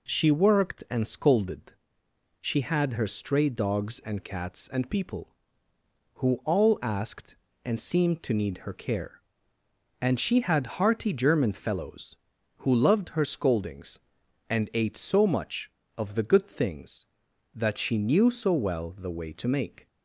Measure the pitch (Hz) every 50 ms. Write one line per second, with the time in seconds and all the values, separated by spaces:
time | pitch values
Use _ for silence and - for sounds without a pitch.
0 | _ - - - - 156 147 151 190 214 208 202 190 - - - - _ 120 120
1 | 110 - - - - 147 131 113 98 90 78 73 _ - _ _ _ _ _ _
2 | _ _ _ _ _ _ _ _ - - - 147 123 - 170 151 147 139 120 120
3 | 113 98 - - - - 143 143 151 147 120 110 104 101 101 104 101 107 - -
4 | - 110 107 98 - - 98 90 87 92 - - - - - 131 127 - - 202
5 | 180 - - 85 - _ _ _ _ _ _ _ _ _ _ _ _ _ _ _
6 | _ _ _ - 131 127 127 - _ 156 170 196 214 226 214 - 123 117 104 98
7 | 107 - - - _ - - _ _ _ _ _ _ 123 117 113 - - - 180
8 | 175 170 170 165 - - 113 107 104 101 95 - - 104 95 - - - 117 95
9 | 80 - - _ _ _ _ _ _ _ _ _ _ _ _ _ _ _ _ _
10 | 127 127 127 120 - - 240 247 240 - 170 147 127 120 - - 180 220 226 -
11 | - 220 165 117 123 139 165 156 135 107 95 - - 117 101 90 76 73 - -
12 | - - - _ _ _ _ _ _ _ _ _ - 135 127 117 123 165 214 214
13 | 175 - - 160 151 - - - - 135 123 107 92 87 69 71 - - - -
14 | _ _ _ _ _ _ _ _ _ _ 113 113 107 - - 117 113 107 - -
15 | - - - 196 214 202 147 98 76 _ - - - - _ _ _ _ _ -
16 | 110 101 101 113 107 - 196 196 196 - - - 131 98 78 69 71 - - -
17 | - _ _ _ _ _ _ _ _ _ _ 113 113 110 104 - - - 117 107
18 | 104 110 143 190 233 240 240 - - 196 180 147 107 95 85 82 85 82 92 101
19 | 92 92 85 85 82 80 78 - - 123 135 143 117 82 _ - - _ _ _